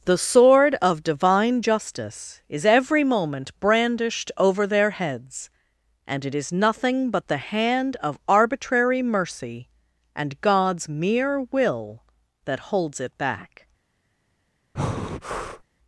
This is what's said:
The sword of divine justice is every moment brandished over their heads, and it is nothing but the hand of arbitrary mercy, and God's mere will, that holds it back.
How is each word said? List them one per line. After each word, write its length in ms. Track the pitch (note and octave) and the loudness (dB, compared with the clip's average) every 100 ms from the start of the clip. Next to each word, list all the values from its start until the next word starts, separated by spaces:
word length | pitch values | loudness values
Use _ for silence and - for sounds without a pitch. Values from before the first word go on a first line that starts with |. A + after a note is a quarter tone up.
The 120 | - F3+ | 2 0
sword 560 | - B3+ B3+ C4+ D4 C#4 | 4 6 8 8 4 2
of 220 | F#3 D#3+ | 0 0
divine 580 | - D3 F#3 F#3+ A3+ B3 | -4 2 4 4 2 0
justice 800 | A3 A3 - - G#2 - - - _ | 0 -2 -2 -10 -10 -12 -18 -20 _
is 180 | - G3+ | 0 4
every 380 | A#3+ B3+ D4+ | 4 4 0
moment 480 | C#4 A#3 D#3 C#3 C#3 _ | 2 0 -2 -6 -10 _
brandished 720 | G3+ A3+ A#3 A#3 A#3 - - - | 0 2 0 -2 -4 -6 -10 2
over 280 | F#3+ F#3+ G3+ | 2 2 0
their 260 | G#3 G#3 | 2 0
heads, 580 | G3 E3+ B2 C3 - - _ _ _ _ _ - | 0 -6 -6 -12 -18 -18 _ _ _ _ _ -8
and 160 | C#3 | -6
it 100 | C3+ | -4
is 200 | D3 C#3+ | -6 -4
nothing 580 | F3 G#3+ A3 B3+ C4 C4 | 0 0 2 -2 0 -2
but 160 | G3 - | -2 -2
the 100 | C#3+ | -6
hand 600 | - G#3+ A3+ B3+ C4 - | -4 -2 0 0 -2 -4
of 200 | D3+ C#3+ | -6 -6
arbitrary 760 | - G3+ A3+ C4+ - B3 B3 B3+ | 2 4 4 0 -2 0 2 0
mercy, 680 | B3 G#3 F3 - B2 A#2 - _ _ _ _ | 0 -2 -2 -8 -12 -12 -16 _ _ _ _
and 240 | - D3 C#3 | -8 -8 -2
God's 480 | G#3 G3 F#3 F3 - | 2 4 2 -2 -6
mere 540 | D3 F3+ A#3 C4+ C#4 | -4 -2 0 -2 -4
will, 640 | B3+ C4+ A#3 A#2+ G#2+ A2+ _ _ _ _ | -2 0 0 -2 -8 -16 _ _ _ _
that 260 | - C3 - | -8 -8 -2
holds 300 | G3+ E3 C#3+ | -2 -2 -6
it 160 | B2+ - | -10 -4
back. 500 | C3+ G#2+ - - _ _ _ _ _ _ _ _ _ _ _ - - - - - - - - - _ _ | -4 -4 -10 -20 _ _ _ _ _ _ _ _ _ _ _ -6 -6 -6 -8 -10 -10 -10 -10 -16 _ _